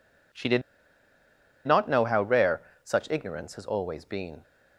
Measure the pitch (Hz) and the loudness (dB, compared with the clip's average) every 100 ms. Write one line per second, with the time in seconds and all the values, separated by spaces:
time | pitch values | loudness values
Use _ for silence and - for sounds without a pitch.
0 | _ _ _ - 127 123 - _ _ _ | _ _ _ -8 0 0 0 _ _ _
1 | _ _ _ _ _ _ 143 165 208 135 | _ _ _ _ _ _ 2 2 4 2
2 | 113 110 101 123 92 80 - _ - 113 | 2 0 2 4 4 0 -8 _ -4 -4
3 | - 151 101 82 82 - - 104 90 78 | -2 -6 -6 -10 -12 -14 -6 -6 -4 -10
4 | - 98 90 76 _ _ _ | -10 -8 -8 -14 _ _ _